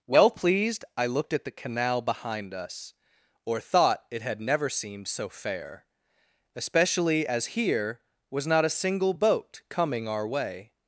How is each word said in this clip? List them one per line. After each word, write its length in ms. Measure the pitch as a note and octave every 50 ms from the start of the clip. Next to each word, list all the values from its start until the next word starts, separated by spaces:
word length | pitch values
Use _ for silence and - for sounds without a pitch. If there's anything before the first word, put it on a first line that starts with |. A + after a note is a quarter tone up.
| _
Well 220 | - B2+ D3 F#3+ A#3
pleased 540 | - - - F3 F#3 G3 G#3 A3+ A3 - - _ _
I 80 | - B2
looked 280 | B2 B2 C#3 D#3 _ D#3+
at 120 | C#3+ _
the 60 | C3
canal 500 | _ - - B2+ A#2 A#2+ B2 B2 B2 B2
behind 520 | A#2 A#2+ A2+ - - A#2 A2 G#2+ G2+ F#2+ F#2+
us, 400 | F#2 F2 - - - - - _ _ _ _ _ _ _ _ _ _ _
or 140 | A#2 A#2 A#2
thought 440 | - - - F3+ D#3+ B2+ G#2+ - _ _
it 100 | A#2 A#2
had 200 | A2 B2+ G#2+ G#2
never 280 | A2 A#2+ C#3+ D3+ D3 C3+
seemed 380 | - - - G#2 G2+ G2+ G2
so 220 | - - - A2 F#2+
fair, 560 | - - - A2 G2 F2 D2+ C#2+ D#2 D#2+ _ _ _ _ _ _ _ _ _ _ _ _ _ _ _
especially 720 | B2 - - - E3 F3+ F3+ - F#3 E3+ E3 D#3 D#3 D#3
as 200 | - B2 A#2+ A#2
here 540 | - - A#3 A#3 F#3+ C3+ A2 G#2 G#2+ A#2+ _ _ _ _ _ _ _
was 180 | C3+ C#3 C3+
not 180 | D#3+ D#3+ D#3+ D#3
a 40 | D#3+
single 440 | - - - F#3+ F#3+ F#3+ F#3+ F#3+
boat 500 | F3+ D3+ G#3 A3 F#3 B2 - _ - - _ _
coming 380 | - - E3+ D3+ C3 A#2 A2+
our 200 | A2 G#2+ G#2+ G#2+
way. 460 | A2 B2+ C#3+ B2+ G2+ F#2 F#2 G2+ A2 _ _ _